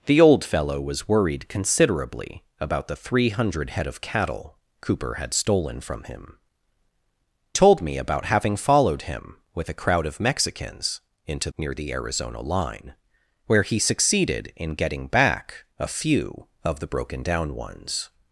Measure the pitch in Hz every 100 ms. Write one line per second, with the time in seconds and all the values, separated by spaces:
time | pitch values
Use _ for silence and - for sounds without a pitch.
0 | - 147 160 120 - 82 73 71 71 69
1 | - 107 90 71 - 101 95 - 160 80
2 | 62 58 50 - _ _ 78 73 - 73
3 | - 123 120 104 110 78 67 - 69 -
4 | - 110 95 - - _ _ _ - 95
5 | 64 57 65 - - 98 73 58 - -
6 | - - - - _ _ _ _ _ _
7 | _ _ _ _ _ - 196 196 78 69
8 | 67 73 - 107 107 101 - 143 117 71
9 | - 64 - - _ 85 82 76 - 87
10 | 78 - 110 147 - - - - - -
11 | _ _ - 73 - - 73 65 73 64
12 | 57 - 60 57 65 92 71 53 - -
13 | _ _ _ _ - 107 95 110 - 117
14 | - 208 170 60 - - 82 76 80 69
15 | 67 120 131 67 - - _ _ - -
16 | 156 127 52 50 - _ 82 76 - 67
17 | 62 65 73 85 78 60 57 50 - -
18 | - _ _